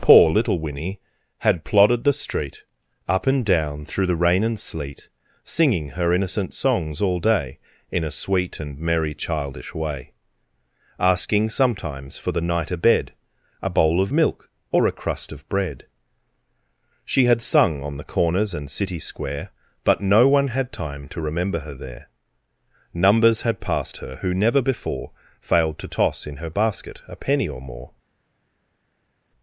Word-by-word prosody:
Poor - - +8
little - - +1
Winnie 80 +6 -5 0.4
had 85 - +1
plodded 105 +4 +4
the 145 - +4
street, 75 - -3 0.4
Up 95 +7 0
and 135 -2 +2
down 75 -6 0
through 95 +4 -2
the 90 -2 -1
rain 90 +3 +3
and 115 -1 -1
sleet, 75 -8 -4 0.3
Singing 110 - +2
her 85 +2 0
innocent 95 +1 0
songs 75 0 0
all 90 -3 +1
day, 85 -11 0 0.3
In 85 - -1
a 80 - -3
sweet 90 -2 0
and 75 -2 -7
merry 80 -1 0
childish 70 -4 -5
way; 75 -5 -5 0.9
Asking 95 +4 +2
sometimes 85 - -1
for - - -3
the 85 - -2
night 85 -1 -2
a 90 - -2
bed, 115 +8 +2 0.5
A 95 - -2
bowl 85 0 +3
of 100 +7 -1
milk, 160 +2 0 0.2
or - - +4
a - - 0
crust - - -4
of 75 +1 -14
bread. 95 -9 -3 1.2
She 130 - +2
had 120 -1 +4
sung 75 -10 +5
on 70 -1 -6
the 75 - -8
corners 95 +5 0
and 75 -2 -6
city 95 0 0
square, 70 -1 -3 0.3
But - - +3
no 105 +6 +5
one 140 0 +4
had 130 0 -3
time 70 -3 -7
to 80 - -6
remember 85 +3 -2
her 75 -1 -9
there; 65 -2 -11 0.9
Numbers 110 +6 +5
had 115 -5 -1
passed - - -2
her 65 - -9
who 90 -1 -2
never 115 +8 +3
before 130 -1 -3 0.3
Failed 80 -2 +1
to - - -7
toss - - 0
in 70 -1 -7
her 80 +1 -7
basket 105 +3 -1
a - - -10
penny 140 -3 0
or 65 - -8
more. - - -11
85 Hz, 160 wpm, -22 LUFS, 75-105 Hz, 1.2 s, Poor